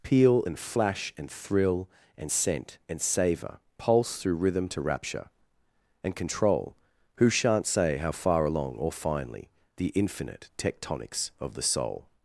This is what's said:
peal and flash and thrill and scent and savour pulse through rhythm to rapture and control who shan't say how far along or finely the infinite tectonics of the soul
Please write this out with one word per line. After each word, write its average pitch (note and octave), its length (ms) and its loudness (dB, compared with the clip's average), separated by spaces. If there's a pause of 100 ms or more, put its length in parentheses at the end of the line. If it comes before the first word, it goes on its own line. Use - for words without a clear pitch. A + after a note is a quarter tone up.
peal C3 420 6
and E2 140 -4
flash - 580 -2
and C#2+ 120 -10
thrill F#2+ 600 0 (280)
and D2+ 140 -8
scent - 460 -2 (100)
and E2 140 -6
savour - 580 0 (180)
pulse - 440 2
through F2+ 140 0
rhythm F#2 340 0
to - 120 -6
rapture C#2 480 -4 (760)
and F#2 120 -2
control E2+ 600 0 (420)
who A#2+ 120 6
shan't A2 380 2
say E2 300 2
how D#2+ 140 -2
far E2 340 2
along D2 320 -2
or D#2+ 140 -2
finely C2+ 580 -6 (280)
the F#2 120 -2
infinite - 680 -4
tectonics - 840 -6
of C#2 140 -8
the B1 80 -8
soul A1 460 -4 (160)